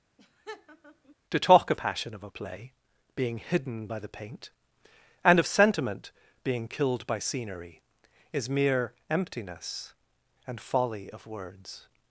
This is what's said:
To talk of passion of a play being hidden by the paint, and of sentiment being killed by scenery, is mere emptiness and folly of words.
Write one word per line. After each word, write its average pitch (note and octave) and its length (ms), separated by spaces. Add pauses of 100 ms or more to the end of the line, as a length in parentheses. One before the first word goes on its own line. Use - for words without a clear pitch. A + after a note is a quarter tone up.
(1300)
To D3+ 100
talk - 300
of - 80
passion G#2+ 400
of G#2 80
a G#2 80
play G2+ 420 (420)
being A#2+ 220
hidden A#2+ 480
by A2 140
the G2+ 100
paint, - 400 (760)
and F3+ 160
of D#3+ 80
sentiment D3+ 640 (320)
being A#2+ 260
killed B2+ 380
by A2 120
scenery, F#2 680 (480)
is A#2+ 160
mere C3+ 460 (160)
emptiness A#2 840 (560)
and A#2 100
folly A#2 520
of - 160
words. G2 600 (240)